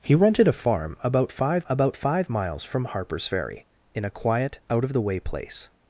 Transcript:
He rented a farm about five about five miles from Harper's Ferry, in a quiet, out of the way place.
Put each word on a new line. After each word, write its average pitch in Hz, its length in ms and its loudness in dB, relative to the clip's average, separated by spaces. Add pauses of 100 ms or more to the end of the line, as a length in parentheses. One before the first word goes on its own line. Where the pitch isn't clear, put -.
He - 140 6
rented 208 320 6
a 160 60 4
farm 80 500 -2
about 127 280 0
five 160 380 -2
about 135 260 0
five 165 340 -2
miles 92 340 -4
from 127 220 -4
Harper's 90 420 -6
Ferry, 69 400 -4 (300)
in 104 100 -4
a 101 60 -4
quiet, 120 480 -2 (100)
out 120 160 0
of 135 80 -6
the 127 80 2
way 98 180 -2
place. - 500 -8 (200)